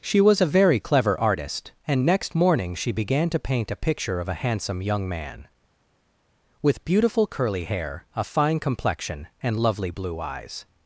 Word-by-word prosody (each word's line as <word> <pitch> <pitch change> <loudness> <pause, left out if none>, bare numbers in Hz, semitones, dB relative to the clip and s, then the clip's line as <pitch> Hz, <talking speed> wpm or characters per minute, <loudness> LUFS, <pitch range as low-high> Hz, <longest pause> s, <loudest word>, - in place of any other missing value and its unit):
She 205 - +3
was 205 0 +7
a 185 +1 +5
very 180 - +6
clever 120 -9 +2
artist, 95 -10 -1
and 135 -4 +2
next 180 +7 +2
morning 165 - +3
she 90 +8 -2
began 135 - 0
to 165 -1 -1
paint 125 -7 -2
a - - -3
picture 145 - -2
of 90 - -6
a 90 -4 -5
handsome 100 -6 -2
young 100 -1 -2
man, 80 -6 -8 1.2
with 145 -2 +2
beautiful 215 +4 +3
curly 105 - -2
hair, - - -5
a - - -1
fine 155 +1 +1
complexion, 100 - -3 0.2
and 115 -3 -1
lovely 105 -6 0
blue 85 -1 -7
eyes. - - -8
120 Hz, 170 wpm, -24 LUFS, -, 1.2 s, was